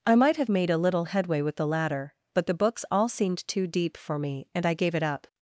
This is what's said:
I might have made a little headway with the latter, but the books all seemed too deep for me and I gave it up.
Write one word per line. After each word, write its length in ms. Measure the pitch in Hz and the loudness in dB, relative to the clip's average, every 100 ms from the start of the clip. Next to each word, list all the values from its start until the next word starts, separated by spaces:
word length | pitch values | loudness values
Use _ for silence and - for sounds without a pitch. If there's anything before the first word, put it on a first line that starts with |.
I 120 | - | 6
might 220 | 233 277 311 | 6 6 2
have 120 | 240 | 0
made 220 | 190 180 | 2 2
a 80 | 165 | 2
little 280 | 180 180 170 | 2 0 0
headway 360 | 196 175 151 | -2 0 0
with 140 | 147 147 | -2 -2
the 100 | 151 | -2
latter, 480 | 160 160 139 139 _ _ | -2 -2 -4 -8 _ _
but 140 | 180 170 | -2 -2
the 80 | |
books 320 | 175 214 - - | 0 0 -2 -2
all 200 | 196 233 | 0 0
seemed 360 | - 190 180 - | 0 -2 -2 -4
too 200 | 202 185 | -4 -2
deep 320 | 175 170 - | -2 -2 -6
for 200 | - 147 | -6 -4
me 300 | 147 135 - | -4 -6 -6
and 100 | - | -2
I 80 | 170 | -2
gave 220 | 165 175 | 0 0
it 80 | 165 | 0
up. 240 | 156 139 - _ | -2 -4 -10 _